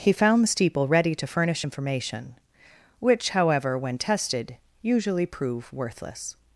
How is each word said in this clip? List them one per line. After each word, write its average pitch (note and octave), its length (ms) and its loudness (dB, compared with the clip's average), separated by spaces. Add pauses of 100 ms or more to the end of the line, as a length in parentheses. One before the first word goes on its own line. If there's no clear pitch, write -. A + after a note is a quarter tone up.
He G3 120 4
found A3 300 4
the A3 40 4
steeple D#3 420 2
ready E3 300 4
to C#3+ 100 -6
furnish E3+ 380 -2
information, C3 720 -6 (640)
which, A#3+ 320 2
however, C#3 480 2
when B2+ 180 -4
tested, B2 600 -4 (260)
usually G#3 420 0
prove B2 480 -6
worthless. - 640 -10 (180)